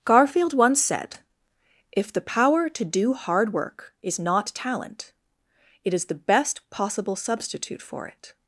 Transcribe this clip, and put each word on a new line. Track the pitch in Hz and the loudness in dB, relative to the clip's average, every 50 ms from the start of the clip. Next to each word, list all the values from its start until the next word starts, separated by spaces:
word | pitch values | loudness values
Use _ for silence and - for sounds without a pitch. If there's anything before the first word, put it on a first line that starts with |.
| _ | _
Garfield | - 226 247 285 277 - 349 349 339 285 | 8 8 8 8 6 2 0 0 2 4
once | 262 233 247 277 - | 4 4 4 4 2
said: | - - 156 - - - - - _ _ _ _ _ _ _ _ _ _ _ _ _ _ | 0 0 -2 -4 -6 -10 -16 -20 _ _ _ _ _ _ _ _ _ _ _ _ _ _
"If | - 196 220 - | -4 -4 -4 -2
the | - 180 - | -4 -6 -6
power | - - 226 247 277 311 330 339 311 | -2 0 2 4 4 4 2 0 -2
to | 320 - 226 | -4 -6 -8
do | 160 165 185 202 247 262 | -2 0 0 0 0 -2
hard | 262 - - 170 190 226 214 190 | -2 -2 0 2 2 2 0 -2
work | 156 - - _ - - - _ _ | -4 -6 -6 _ -18 -20 -20 _ _
is | - 185 165 | -8 -8 -6
not | - 170 175 180 202 208 - - | -4 -2 0 0 0 0 -4 -12
talent | - - 254 254 156 - - - - - - _ _ _ _ _ _ _ _ _ _ _ _ _ _ _ | -8 -6 -6 -6 -6 -8 -10 -14 -18 -20 -20 _ _ _ _ _ _ _ _ _ _ _ _ _ _ _
it | 190 180 | -2 -2
is | 175 - | -2 -2
the | - 165 | -4 -8
best | 147 _ - 196 247 294 - - - _ _ | -6 _ 2 4 4 2 0 -6 -8 _ _
possible | - - 202 208 - - 196 202 196 | -6 -4 -4 -4 -4 -6 -4 -6 -6
substitute | - - - 233 226 - - - 185 - - - - | -6 -4 -4 -4 -4 -6 -10 -10 -10 -10 -10 -10 -14
for | - - - - - | -12 -12 -12 -12 -12
it." | - - _ - - _ _ _ | -12 -16 _ -20 -20 _ _ _